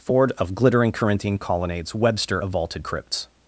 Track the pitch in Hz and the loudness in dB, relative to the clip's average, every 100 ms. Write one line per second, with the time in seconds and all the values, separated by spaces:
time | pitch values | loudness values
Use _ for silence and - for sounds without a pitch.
0 | - 127 135 - 87 95 127 120 117 - | 2 2 2 2 -4 2 4 6 2 2
1 | 107 104 104 101 - 90 90 87 85 113 | 0 2 0 -4 -2 -2 -2 -4 -6 0
2 | 117 107 - 92 98 90 82 - - 73 | 0 0 -2 -2 -2 -2 -4 -6 -8 -8
3 | - - - _ | -6 -10 -10 _